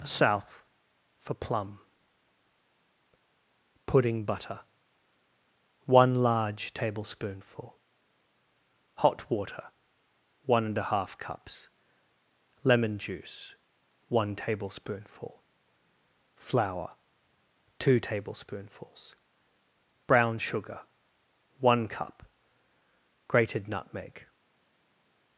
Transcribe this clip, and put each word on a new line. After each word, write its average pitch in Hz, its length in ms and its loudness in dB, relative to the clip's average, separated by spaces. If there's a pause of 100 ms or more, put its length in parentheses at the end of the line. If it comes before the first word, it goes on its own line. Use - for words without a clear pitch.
South 110 600 0 (560)
FOR - 160 -8
PLUM 104 440 -6 (2000)
PUDDING 117 380 2
Butter, 104 380 -6 (1200)
one 127 300 8
large 113 580 0
tablespoonful. 104 1040 -8 (1160)
Hot - 340 2
water, 101 360 -4 (760)
one 117 220 4
and 107 140 -2
a 101 40 -2
half 98 360 -2
cups. - 500 -14 (960)
Lemon 117 340 4
juice, - 560 -12 (540)
one 104 280 0
tablespoonful. - 1080 -8 (920)
Flour, 95 600 -2 (840)
two 127 220 4
tablespoonfuls. - 1160 -10 (920)
Brown 117 320 6
sugar, - 400 -6 (800)
one 120 280 4
cup. - 380 -10 (1040)
Grated 113 400 0
nutmeg. - 600 -10 (1080)